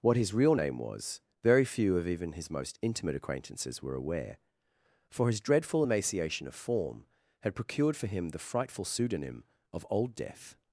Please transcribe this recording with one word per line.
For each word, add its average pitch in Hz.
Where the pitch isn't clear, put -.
What 117
his 101
real 143
name 73
was, 53
very 127
few 101
of 85
even 87
his 80
most 69
intimate 95
acquaintances -
were 65
aware; 67
for 120
his 107
dreadful 156
emaciation 98
of 65
form 76
had 104
procured 147
for -
him 90
the -
frightful 123
pseudonym 73
of 85
Old 110
Death. -